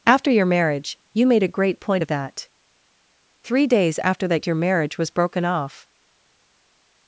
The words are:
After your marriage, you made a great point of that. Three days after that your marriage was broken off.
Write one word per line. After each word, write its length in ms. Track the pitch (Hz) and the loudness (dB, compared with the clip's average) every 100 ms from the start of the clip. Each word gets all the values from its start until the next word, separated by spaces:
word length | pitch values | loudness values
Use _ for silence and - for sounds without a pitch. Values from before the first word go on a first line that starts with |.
After 260 | - 269 294 | 4 2 4
your 160 | 226 180 | 2 2
marriage, 500 | 175 165 143 - - _ | 2 0 -2 -6 -16 _
you 140 | 208 254 | 0 2
made 160 | 226 | 4
a 40 | 190 | 2
great 320 | - 196 - | 0 -2 -2
point 240 | - 190 | -2 -2
of 80 | 160 | -2
that. 400 | 147 139 - - _ _ _ _ _ _ _ _ _ | -4 -6 -12 -18 _ _ _ _ _ _ _ _ _
Three 240 | - 254 285 | -4 0 2
days 320 | 226 175 156 | 2 2 0
after 280 | 185 190 180 | -4 -2 -2
that 180 | 165 180 | -2 0
your 100 | 160 | -2
marriage 420 | 175 185 151 - | 0 0 -2 -4
was 120 | 165 | -4
broken 340 | - 175 185 | -2 -2 -2
off. 420 | 175 175 139 - _ _ _ _ _ _ _ _ _ _ _ _ | -4 -4 -6 -12 _ _ _ _ _ _ _ _ _ _ _ _